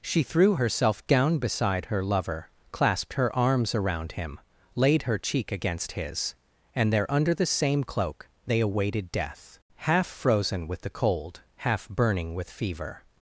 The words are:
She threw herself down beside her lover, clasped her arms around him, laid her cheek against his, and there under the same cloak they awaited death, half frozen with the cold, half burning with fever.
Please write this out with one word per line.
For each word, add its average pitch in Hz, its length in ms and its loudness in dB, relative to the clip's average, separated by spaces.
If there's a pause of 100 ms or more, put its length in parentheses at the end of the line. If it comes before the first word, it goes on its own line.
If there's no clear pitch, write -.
She - 220 0
threw 185 320 4
herself 123 540 0
down 143 320 4
beside 98 460 0
her 98 180 -2
lover, 92 460 -2 (220)
clasped - 420 0
her 127 220 0
arms 123 400 2
around 85 380 -2
him, 78 260 -8 (340)
laid 139 300 2
her 113 160 0
cheek - 320 -4
against 90 420 -4
his, - 440 -6 (400)
and 110 160 2
there 107 180 2
under 147 240 2
the 170 140 0
same 143 340 0
cloak - 460 -4 (180)
they 117 140 2
awaited 101 520 0
death, - 460 -6 (180)
half 175 300 2
frozen 101 640 0
with 90 140 -6
the - 80 -6
cold, 87 520 -2 (160)
half - 300 -2
burning 95 480 0
with 90 140 -6
fever. 82 520 -6 (200)